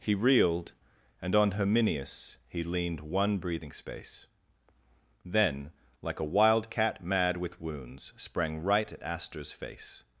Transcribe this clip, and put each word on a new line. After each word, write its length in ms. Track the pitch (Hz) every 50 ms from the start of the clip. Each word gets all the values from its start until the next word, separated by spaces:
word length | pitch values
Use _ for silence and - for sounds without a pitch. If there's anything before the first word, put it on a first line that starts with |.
| -
He 120 | 110 104
reeled, 580 | 98 107 131 135 120 95 87 82 87 85 - _ _ _ _ _ _ _ _ _ _
and 140 | 87 90 92
on 160 | 104 104 104
Herminius 880 | 92 101 101 98 107 117 113 104 82 71 67 - - - - - - _ _ _
He 140 | - 85 82
leaned 380 | 85 87 90 87 87 85 76
one 360 | 76 76 82 95 101 104 104
breathing 340 | 95 82 90 85 78 76 73
space; 540 | 76 - - 67 60 57 - - - - - _ _ _ _ _ _ _ _ _ _ _ _ _ _ _ _ _ _ _ _
Then, 480 | 90 90 107 104 85 69 69 71 73 - _ _ _ _ _
like 180 | - 82 80 -
a 40 | 78
wild 460 | 76 82 101 107 110 110 113 107 -
cat 320 | - 117 110 110 - - 87
mad 340 | 87 98 92 90 90 87
with 240 | 87 90 85 - -
wounds, 500 | 80 80 76 71 64 62 65 69 - - -
Sprang 460 | - - - _ 90 82 78 78 78 82
right 280 | 95 101 107 110 -
at 120 | 82 - -
Astur's 480 | 78 85 85 - - - 78 73 -
face. 520 | - - - 58 55 - - - - - - _ _ _